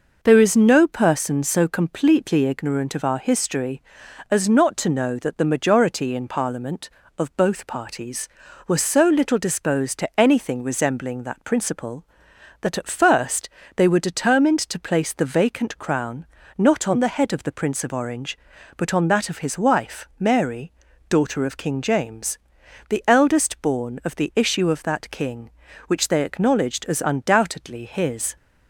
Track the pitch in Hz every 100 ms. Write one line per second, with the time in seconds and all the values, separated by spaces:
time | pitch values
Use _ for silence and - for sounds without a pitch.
0 | _ _ - 226 214 226 220 269 330 -
1 | 196 151 - 143 143 180 165 - 170 -
2 | 285 311 - 160 135 135 147 139 135 147
3 | 139 131 - 247 - 139 127 135 _ -
4 | - - - 202 190 233 339 - - 131
5 | 127 123 151 - 156 151 180 220 214 -
6 | 131 123 123 - 127 123 123 185 - _
7 | _ - 156 - 185 202 - 127 113 -
8 | 120 131 - _ - - - 170 - 269
9 | 339 302 277 233 190 - 156 139 135 -
10 | - - 240 285 - 123 127 127 143 127
11 | 127 123 123 - - 240 - 226 117 127
12 | _ _ _ _ - _ 180 - - -
13 | 359 123 123 - - _ - - 180 175
14 | 185 - 233 262 294 311 - 175 - 165
15 | 160 - 139 165 226 - 226 - - 135
16 | 120 123 - _ - - 220 311 - 196
17 | 247 - 277 156 - - 151 135 131 127
18 | 120 120 135 - _ - - - 170 185
19 | 165 208 202 165 147 - 240 208 110 -
20 | - _ 202 247 143 117 147 _ _ _
21 | _ 160 147 147 135 - 160 135 131 220
22 | 113 110 - - _ _ - - _ -
23 | - 247 285 311 - - 151 127 120 120
24 | 165 - 147 - 233 - 180 156 - 156
25 | - - 139 117 117 _ - - - 175
26 | - 156 143 - 220 254 127 - - 160
27 | 151 139 - 208 196 - - 120 117 -
28 | 165 113 - - _ _